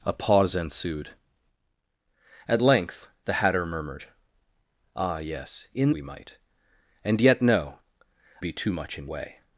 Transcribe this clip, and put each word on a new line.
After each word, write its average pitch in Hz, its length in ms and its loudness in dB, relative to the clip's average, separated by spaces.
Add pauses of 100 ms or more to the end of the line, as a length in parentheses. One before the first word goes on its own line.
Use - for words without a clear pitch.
A - 100 -2
pause 98 420 4
ensued. 82 560 -4 (1400)
At 113 140 2
length 120 480 2 (180)
the 95 80 -2
hatter 92 320 2
murmured: 76 400 -8 (880)
"Ah, 87 220 -4
yes, 78 560 -8
in 139 180 2
we 76 100 -2
might. - 360 -16 (680)
And 107 180 2
yet 127 200 6
no, 101 380 2 (640)
be 87 100 -6
too 95 220 -2
much 76 240 -8
in 71 100 -12
way." 71 360 -10 (160)